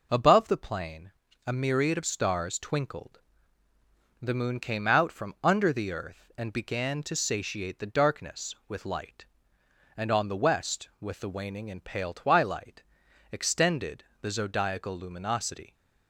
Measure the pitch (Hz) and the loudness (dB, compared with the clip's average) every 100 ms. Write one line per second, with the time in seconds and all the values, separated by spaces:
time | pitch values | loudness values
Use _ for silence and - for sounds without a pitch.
0 | _ 120 147 202 220 190 - 98 82 80 | _ 6 8 8 6 -4 -2 -6 -6 -10
1 | 95 _ _ _ - 127 135 131 147 165 | -18 _ _ _ -4 -2 0 2 2 0
2 | - - 98 90 87 - - 147 135 87 | -4 0 0 0 -2 -6 -4 -4 -4 -8
3 | - - _ _ _ _ _ _ _ _ | -12 -20 _ _ _ _ _ _ _ _
4 | _ _ 120 123 123 120 - 107 104 135 | _ _ -4 0 -2 -4 -4 -2 4 4
5 | 165 - 104 - 160 202 190 123 101 82 | 4 -4 -10 0 2 4 2 2 -2 -4
6 | 80 - _ - 113 117 - 117 131 143 | -8 -16 _ -8 -6 -6 -4 -4 -2 -4
7 | 143 160 - 107 98 107 92 - 104 143 | -4 -4 -2 -2 -4 -6 -6 -6 -2 4
8 | 147 151 82 - - - _ 101 98 85 | 4 2 -12 -10 -12 -12 _ -8 -4 -6
9 | - - - _ _ _ _ _ _ - | -6 -18 -20 _ _ _ _ _ _ -6
10 | 110 110 104 98 147 139 - - - _ | 2 2 2 2 4 4 -2 -8 -10 _
11 | 101 - 104 95 98 98 110 92 - 104 | -8 -6 -6 -6 -6 -8 -10 -12 -6 -4
12 | 90 - - 170 113 82 - - _ _ | -4 -4 4 4 4 -4 -8 -20 _ _
13 | _ _ _ 104 - - 170 156 87 71 | _ _ _ -4 -2 2 2 2 -4 -8
14 | - _ 107 104 101 104 98 95 98 90 | -20 _ -6 -4 -2 0 0 -2 -6 -8
15 | 90 87 98 117 - - - _ _ _ | -8 -8 -2 -2 -4 -10 -18 _ _ _